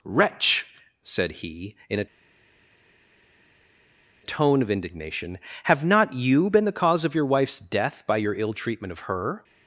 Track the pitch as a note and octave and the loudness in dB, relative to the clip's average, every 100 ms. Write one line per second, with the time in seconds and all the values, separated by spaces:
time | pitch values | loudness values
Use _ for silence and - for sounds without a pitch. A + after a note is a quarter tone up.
0 | - A2+ G3+ - - - - - _ _ | 0 2 2 2 0 0 -2 -20 _ _
1 | - - F2 - E2+ E2 G2 - - G2+ | -4 -2 -2 -4 -12 -10 -12 -14 -4 -4
2 | G2+ _ _ _ _ _ _ _ _ _ | -4 _ _ _ _ _ _ _ _ _
3 | _ _ _ _ _ _ _ _ _ _ | _ _ _ _ _ _ _ _ _ _
4 | _ _ - - D3 C#3 G#2+ G2 F2 F2 | _ _ -12 0 2 4 2 -2 -4 -10
5 | D#2 - E2+ F2+ - - - D3+ D#3+ G#3 | -10 -8 -8 -12 -14 -6 2 2 4 2
6 | A3 B2+ B2+ C3+ G3 G#3 G#3+ - F3 E3+ | 2 0 2 4 4 2 2 0 2 2
7 | D#3+ D#3 C#3 C3+ C3+ - - G#2 A2+ - | 0 0 2 2 2 -4 -2 -2 -2 -4
8 | - A2 G#2 G2+ G#2+ G#2+ A#2+ A2 F#2+ E2+ | -2 0 0 -2 -4 -4 -6 -6 -8 -10
9 | - F#2 G#2+ G#3 _ _ | -6 -4 -4 -6 _ _